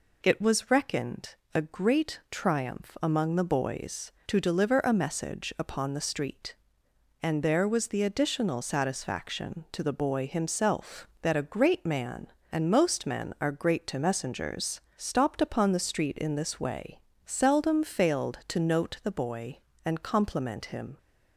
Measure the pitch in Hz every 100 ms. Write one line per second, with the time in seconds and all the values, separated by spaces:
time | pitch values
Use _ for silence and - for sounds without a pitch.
0 | _ _ - - 220 220 - 254 - 143
1 | 120 - - - _ 160 156 - 196 285
2 | 311 - _ - 202 147 127 - - -
3 | 165 156 160 175 175 139 120 - - -
4 | - _ - 202 185 170 214 262 254 214
5 | 151 - - - - - 160 - 139 143
6 | - - 143 - - - _ _ _ _
7 | _ _ 165 151 156 160 202 226 - 202
8 | 202 202 294 - 208 120 - 147 135 135
9 | - 90 - - - 165 - - 151 135
10 | 143 135 135 165 160 - 214 170 - -
11 | - _ 170 151 143 202 294 370 165 143
12 | 123 120 - _ _ 156 160 233 349 -
13 | - 120 113 - 147 143 170 165 - 135
14 | 160 196 131 117 76 - 190 - _ _
15 | - 247 294 - 311 - 202 180 - -
16 | 147 - 156 147 156 - 127 - - -
17 | _ _ - - 262 294 311 311 311 -
18 | 175 139 123 - - 175 165 165 - -
19 | 214 185 120 117 117 - _ _ 165 160
20 | - 220 208 151 127 104 - 117 117 135
21 | _ _ _